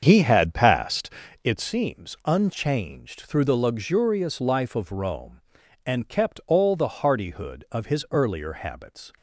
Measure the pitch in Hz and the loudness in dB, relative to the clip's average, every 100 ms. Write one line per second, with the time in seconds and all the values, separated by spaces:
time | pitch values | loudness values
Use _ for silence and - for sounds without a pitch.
0 | 135 214 131 107 82 - 120 71 - - | 8 6 6 4 4 4 4 6 -2 -10
1 | - - - - 123 110 - 233 214 - | -10 -18 -20 -6 -4 -4 -4 -4 -4 -8
2 | 85 - - 180 202 - 151 135 80 127 | -18 -8 -2 0 0 -2 -2 -2 -4 -12
3 | 117 - - 147 143 123 123 117 98 190 | -18 -20 -4 0 2 2 2 -2 -2 0
4 | 233 202 175 - 127 131 127 120 92 98 | 0 -2 -4 -4 -2 0 -2 -4 -6 -4
5 | 95 73 60 - _ _ _ _ - 123 | -4 -6 -12 -20 _ _ _ _ -4 -4
6 | 117 - 214 - - 170 202 185 143 - | -2 -2 -2 -4 0 2 2 0 -4 0
7 | 147 127 92 78 76 67 - 117 - 147 | 0 0 -2 -10 -12 -12 -8 -8 -4 -6
8 | - 156 123 82 76 78 80 71 - - | -2 -2 0 -2 -8 -8 -10 -12 -18 -20
9 | - _ | -20 _